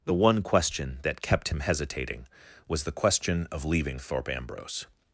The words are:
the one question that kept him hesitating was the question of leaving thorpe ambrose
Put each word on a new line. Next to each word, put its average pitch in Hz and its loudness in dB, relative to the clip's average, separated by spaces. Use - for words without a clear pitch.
the 92 2
one 107 6
question 71 2
that 76 -4
kept - 0
him 80 0
hesitating 69 -4
was - 0
the 78 -6
question 87 0
of 76 -6
leaving 71 0
thorpe 65 -4
ambrose - -8